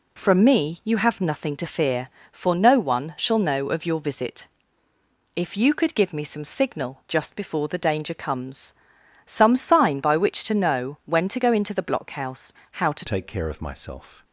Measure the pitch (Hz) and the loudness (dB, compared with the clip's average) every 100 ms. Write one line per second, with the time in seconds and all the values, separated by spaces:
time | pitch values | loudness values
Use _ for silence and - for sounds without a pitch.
0 | _ - - 180 233 240 147 170 214 220 | _ -2 2 6 6 4 0 -4 -2 0
1 | 226 - 175 147 156 143 165 - 143 123 | 0 0 -4 -2 -6 -6 -6 -2 0 0
2 | 139 _ - - 180 175 220 269 147 123 | -6 _ -20 -4 -2 4 6 6 2 -2
3 | 151 156 - 226 175 139 139 156 170 160 | -2 -6 0 2 2 0 -2 -4 -2 -2
4 | 147 - 127 - - _ _ _ _ _ | -4 -4 -6 -6 -14 _ _ _ _ _
5 | _ _ _ - 175 196 247 302 320 - | _ _ _ -6 -6 0 0 2 -2 0
6 | 190 151 151 151 147 - 269 - 127 135 | 0 -2 -6 -6 -6 -2 -2 -2 -6 -8
7 | _ 165 - - 202 160 147 175 165 156 | _ -2 -2 -10 -4 -4 -2 -2 0 -2
8 | 151 165 - 127 131 135 - _ _ _ | -4 -8 -4 -6 -4 -8 -8 _ _ _
9 | _ _ - - 220 247 - 330 214 139 | _ _ -10 4 6 6 4 4 4 2
10 | 151 156 196 - - 214 180 131 127 147 | 0 2 2 0 0 2 2 0 -4 -10
11 | - 170 185 254 240 220 202 190 180 131 | -2 0 0 0 2 2 0 -4 -2 -4
12 | - - 131 127 - - _ - 165 143 | -4 -8 -8 -8 -12 -14 _ -2 -2 0
13 | - 98 - 95 80 71 76 69 - 65 | -2 -4 -2 -4 -4 -4 -8 -8 -10 -12
14 | - - _ | -16 -20 _